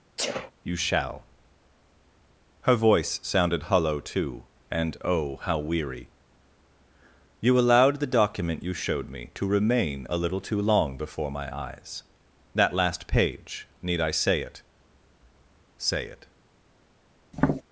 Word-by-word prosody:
"You 90 - -3
shall." 85 0 -1 1.4
Her 125 - +6
voice 110 -2 +3
sounded 85 -4 +1
hollow 80 -5 +2
too - - -5 0.2
and 80 -1 -2
oh, 75 -6 0
how 85 -4 0
weary! 75 -5 -4 1.3
"You 125 +2 +4
allowed 125 +4 +6
the 145 - 0
document 105 - +1
you 90 - -3
showed 90 - -3
me - - -11
to 100 - -3
remain 100 - +1
a 85 - -1
little 85 +3 -2
too 100 +1 -2
long 100 -11 +3
before 75 -1 -5
my 70 -1 -7
eyes. 70 -2 -9 0.5
That - - +4
last 90 -1 0
page - - -1
need 90 -1 -1
I 80 -1 +1
say - - +3
it?" - - -11 1.1
"Say - - -1
it." - - -18
85 Hz, 120 wpm, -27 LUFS, 75-105 Hz, 1.4 s, Her